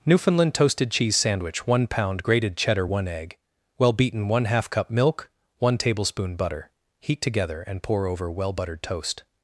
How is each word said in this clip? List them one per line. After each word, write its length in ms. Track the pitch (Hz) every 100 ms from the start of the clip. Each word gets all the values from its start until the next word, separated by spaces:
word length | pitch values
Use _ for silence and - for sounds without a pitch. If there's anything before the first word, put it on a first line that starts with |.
Newfoundland 520 | 156 175 - 175 165
Toasted 340 | - 147 - 123
Cheese 260 | - 117
Sandwich 520 | - 117 98 85 - -
one 180 | 123
pound 380 | 123 - 98 95
grated 340 | - 117 107 87
Cheddar 320 | - 101 90
one 220 | 101 92
egg, 280 | 82 82 - _ _ _ -
well 140 | 123
beaten 340 | 110 127 110 104
one 160 | 117
half 240 | 110 117 -
cup 220 | 110 95
milk 380 | 113 139 - - _ _ _
one 180 | 120 123
tablespoon 580 | 120 104 101 - 95
butter 340 | 90 87 78 - _ _ _
Heat 220 | - 151
together 400 | 131 107 87 80
and 220 | 90 95
pour 240 | - 104 95
over 220 | 90 87
well 220 | 87 98
buttered 320 | 95 87 82
toast. 420 | - 87 - - _ _